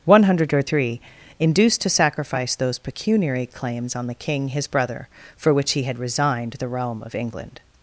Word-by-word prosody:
One 205 +4 +9
hundred 160 -7 +2
three 125 -6 -1 0.4
induced 200 +8 +5
to 195 - +1
sacrifice 135 -6 +2
those 125 -1 -2
pecuniary 135 - -1
claims 125 0 -6
on 120 0 -5
the 120 - -6
king 135 0 -3
his 145 +1 -3
brother, 125 -4 -2 0.3
for 155 - +3
which 140 0 +2
he 140 - -1
had 125 -2 -5
resigned 125 -1 -1
the 130 - -7
realm 120 -3 -5
of 115 - -10
England. 115 -1 -8
130 Hz, 175 wpm, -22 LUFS, 125-150 Hz, 0.4 s, One